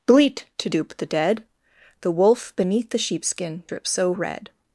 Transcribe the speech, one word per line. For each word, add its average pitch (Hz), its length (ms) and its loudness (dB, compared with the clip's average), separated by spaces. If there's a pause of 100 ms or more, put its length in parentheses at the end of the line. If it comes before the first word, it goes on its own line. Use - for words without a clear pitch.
Bleat 277 380 4 (120)
to - 120 -8
dupe 160 280 -4
the - 100 -8
dead! 170 380 -2 (560)
The 180 100 -2
wolf 196 460 2
beneath 202 320 0
the 240 100 -4
sheepskin 170 680 -6
drips - 240 -8
so 180 240 0
red. 175 380 -6 (240)